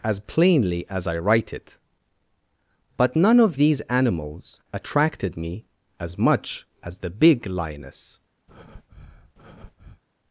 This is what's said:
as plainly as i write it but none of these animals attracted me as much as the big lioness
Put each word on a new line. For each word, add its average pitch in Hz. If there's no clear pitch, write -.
as 104
plainly 123
as 92
i 85
write 107
it -
but 123
none 220
of 185
these 147
animals 87
attracted 143
me 85
as 85
much 123
as 87
the 90
big 127
lioness 78